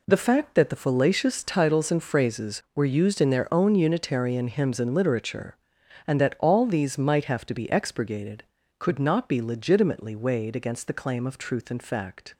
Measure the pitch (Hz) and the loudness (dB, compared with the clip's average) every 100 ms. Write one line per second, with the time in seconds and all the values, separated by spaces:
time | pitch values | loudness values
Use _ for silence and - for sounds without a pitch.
0 | - 190 - 269 294 - 147 135 139 127 | 2 2 4 2 2 2 2 0 0 2
1 | 143 196 262 - - 196 156 156 156 170 | 2 2 -2 -4 -4 0 2 2 0 -2
2 | - 151 123 113 107 101 _ - 143 139 | 0 2 2 -2 -8 -10 _ -2 0 2
3 | 190 196 139 127 - 165 202 202 160 170 | 2 2 2 2 2 2 4 4 2 0
4 | - 131 123 123 123 143 139 120 120 147 | -2 -2 0 -2 -4 -2 -2 0 -2 0
5 | 185 117 - 101 - _ _ _ _ - | 2 0 -4 -10 -14 _ _ _ _ -12
6 | - 143 139 - 156 208 247 165 139 - | -2 2 2 2 2 4 2 0 0 0
7 | 139 147 - 120 - - 113 202 - - | 2 2 0 -6 -4 -8 -2 -2 -2 -6
8 | 107 104 104 107 - _ _ _ - 135 | -4 -6 -8 -14 -18 _ _ _ -4 0
9 | 139 202 - 127 113 113 131 202 190 - | 0 0 0 -2 -2 -6 2 4 4 0
10 | 110 107 123 120 110 120 120 117 - - | -8 -4 -2 -2 -2 -4 -6 -6 -8 -6
11 | 135 123 123 - - 123 - 123 - 117 | -4 -2 -4 -6 -6 -6 -4 -10 -6 -6
12 | 95 - - | -6 -12 -20